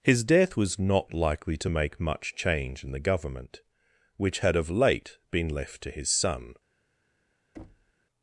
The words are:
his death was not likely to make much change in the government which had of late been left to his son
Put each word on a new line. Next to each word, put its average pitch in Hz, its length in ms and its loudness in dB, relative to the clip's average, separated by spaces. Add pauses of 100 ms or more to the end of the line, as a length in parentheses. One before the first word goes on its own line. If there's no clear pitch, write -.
his 120 200 4
death 170 340 4
was 104 220 0
not 95 340 2
likely 80 440 0
to - 120 -4
make 78 320 -2
much 78 380 -4
change 69 480 -4
in 67 80 -8
the 69 80 -6
government 71 600 -4 (560)
which 95 220 -2
had 87 160 4
of 82 160 0
late 101 460 2 (140)
been 82 180 0
left 73 340 -8
to - 80 -10
his 69 180 -8
son 62 460 -2 (1700)